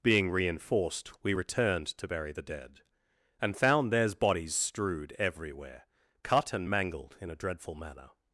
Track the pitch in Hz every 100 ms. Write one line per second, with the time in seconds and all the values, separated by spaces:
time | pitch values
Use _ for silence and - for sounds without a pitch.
0 | 120 107 92 92 90 82 - 113 85 -
1 | - - 101 95 - - 117 87 76 -
2 | 92 85 76 76 76 73 64 - _ _
3 | _ _ _ _ 107 98 131 147 123 117
4 | 113 95 104 87 80 78 - - 98 80
5 | 73 - 98 80 78 69 67 64 _ _
6 | _ _ - 135 - 98 90 101 92 80
7 | - - 87 78 98 87 - 78 80 69
8 | 65 _ _